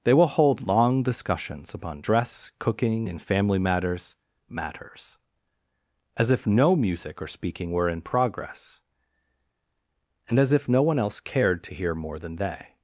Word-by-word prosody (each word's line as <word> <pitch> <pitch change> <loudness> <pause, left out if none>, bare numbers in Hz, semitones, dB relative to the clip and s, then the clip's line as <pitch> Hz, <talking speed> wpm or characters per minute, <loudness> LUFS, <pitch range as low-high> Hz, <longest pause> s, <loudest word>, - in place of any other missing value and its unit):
They 120 - +5
will 170 +5 +8
hold 145 -2 +3
long 125 +3 +4
discussions 125 -2 -4
upon 75 - -10
dress, 115 +9 -1
cooking, 115 -3 -1
and 85 -3 -9
family 100 0 +1
matters 90 -1 -1 0.3
matters, - - -10 1.0
as 115 +2 +3
if 130 - +1
no 130 - +5
music 90 - -2
or - - -6
speaking 85 -2 -6
were 90 0 +1
in 85 -1 -5
progress, 125 +5 -3 1.5
and 120 - +3
as 135 +1 +4
if 145 -1 +2
no 125 +2 +4
one 155 +1 +2
else 105 -5 -1
cared 90 -2 0
to - - -11
hear 90 -3 -2
more 80 -1 -8
than 80 +1 -10
they. 95 -1 -6
105 Hz, 155 wpm, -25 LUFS, 90-130 Hz, 1.5 s, will